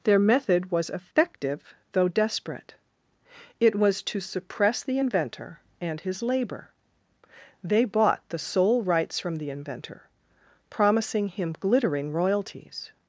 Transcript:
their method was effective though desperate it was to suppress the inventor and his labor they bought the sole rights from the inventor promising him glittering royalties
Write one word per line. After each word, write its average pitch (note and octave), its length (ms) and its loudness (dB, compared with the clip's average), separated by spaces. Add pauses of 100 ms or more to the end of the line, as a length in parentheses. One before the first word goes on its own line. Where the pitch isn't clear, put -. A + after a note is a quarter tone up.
their G3+ 160 4
method G3+ 520 2
was E3+ 180 -2
effective - 720 -2 (320)
though F#3 140 4
desperate - 680 -4 (840)
it A#3 160 4
was G#3 280 2
to - 160 -6
suppress - 640 -2
the C4 160 -2
inventor E3+ 640 -2 (220)
and D#3+ 200 -4
his F#3 220 -6
labor A#3 480 -4 (920)
they G#3 220 2
bought G#3+ 440 2
the E3 100 -6
sole G#3 440 2
rights E3+ 360 0
from E3 200 -6
the D3+ 140 -6
inventor C#3+ 520 -10 (680)
promising G#3 600 0
him E3 300 -4
glittering E3 540 0
royalties F#3+ 800 -4 (180)